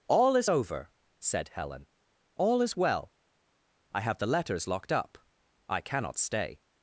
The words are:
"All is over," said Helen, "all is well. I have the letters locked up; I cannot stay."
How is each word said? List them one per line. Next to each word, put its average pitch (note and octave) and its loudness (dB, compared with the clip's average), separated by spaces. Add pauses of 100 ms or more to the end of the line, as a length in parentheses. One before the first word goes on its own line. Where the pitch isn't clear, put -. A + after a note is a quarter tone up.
"All B3 6
is B3 4
over," F#2+ 0 (280)
said - -2
Helen, C#2 -8 (500)
"all A#3+ 2
is A#3+ -2
well. C3 0 (800)
I G2 -2
have G#2+ -2
the G#2 0
letters C#3 -2
locked F#2+ -4
up; A2 -4 (500)
I F2+ -2
cannot A#2 -6
stay." G2 -4 (220)